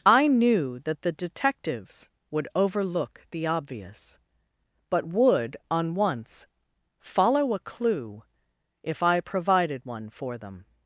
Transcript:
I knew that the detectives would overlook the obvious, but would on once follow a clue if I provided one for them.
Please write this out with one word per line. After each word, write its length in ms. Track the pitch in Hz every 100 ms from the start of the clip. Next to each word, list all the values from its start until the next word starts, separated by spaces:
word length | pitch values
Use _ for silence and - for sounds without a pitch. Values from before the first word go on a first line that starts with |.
I 220 | 196 240 294
knew 520 | 254 240 214 135 127
that 240 | 156 156
the 80 | 175
detectives 960 | 160 175 - 277 - - 120 95 - - _ _
would 160 | 151 139
overlook 720 | 175 196 202 196 175 127 - _
the 140 | 165 160
obvious, 720 | 165 143 120 92 101 - - _ _ _ _ _ _ _
but 180 | 165 165
would 520 | 185 262 160 123 - _
on 240 | 165 165
once 520 | 175 202 123 113 - - _ _ _ _ _
follow 560 | - - 196 285 285
a 40 | 202
clue 640 | - - 233 180 113 104 _ _ _ _ _ _
if 180 | - 156
I 200 | 175 175
provided 640 | - 190 175 185 170 135
one 240 | 127 117 110
for 280 | - 131 120
them. 300 | 104 92 92 _